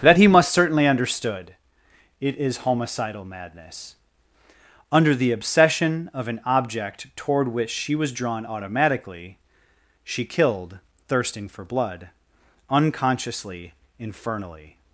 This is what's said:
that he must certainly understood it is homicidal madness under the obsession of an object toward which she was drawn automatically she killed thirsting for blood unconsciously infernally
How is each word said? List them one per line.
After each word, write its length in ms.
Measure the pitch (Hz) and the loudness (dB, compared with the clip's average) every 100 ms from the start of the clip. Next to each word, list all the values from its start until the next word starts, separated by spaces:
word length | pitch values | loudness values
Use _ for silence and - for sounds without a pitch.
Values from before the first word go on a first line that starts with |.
that 160 | 139 170 | 8 8
he 100 | 208 | 10
must 240 | 185 - | 8 6
certainly 360 | - 175 156 147 | 2 2 4 2
understood 640 | 127 123 - 120 98 87 - _ _ _ _ _ _ | 2 -2 -4 -6 -6 -12 -20 _ _ _ _ _ _
it 160 | 139 131 | -6 -2
is 200 | 135 120 | -4 -2
homicidal 680 | 127 120 117 - 110 104 | -2 -2 -2 -6 -6 -8
madness 720 | 95 92 87 82 80 - - - _ _ _ _ _ _ _ _ _ | -14 -14 -16 -18 -20 -18 -20 -20 _ _ _ _ _ _ _ _ _
under 240 | 151 156 | 4 4
the 160 | 131 123 | 2 0
obsession 800 | 113 - - 160 - 165 160 170 | -2 0 4 4 4 -2 -2 -6
of 140 | 131 117 | -8 -8
an 140 | 113 | -6
object 640 | 123 131 120 110 101 - 131 | 0 0 0 -6 -8 -10 -18
toward 320 | - - 143 131 | -10 -2 0 0
which 220 | 117 113 | -2 -4
she 260 | - - | -6 -4
was 160 | 151 151 | -2 -4
drawn 340 | 123 123 113 | -4 -6 -6
automatically 960 | 113 107 98 120 151 135 - 87 90 95 _ _ _ _ _ _ | -8 -10 -6 0 2 0 -6 -14 -16 -20 _ _ _ _ _ _
she 200 | - - | -10 -8
killed 540 | 120 - 147 98 87 87 _ _ _ | -6 2 2 0 -8 -16 _ _ _
thirsting 400 | 131 117 110 101 | -2 -2 -8 -14
for 160 | - | -14
blood 440 | 92 127 110 90 92 _ _ _ _ _ _ | -6 -4 -4 -6 -18 _ _ _ _ _ _
unconsciously 1040 | 139 156 - 131 127 120 - 101 87 87 _ _ _ | 2 2 2 0 0 -4 -10 -12 -14 -16 _ _ _
infernally 760 | 113 - - 110 92 78 76 _ _ | -12 -8 -6 -6 -8 -16 -20 _ _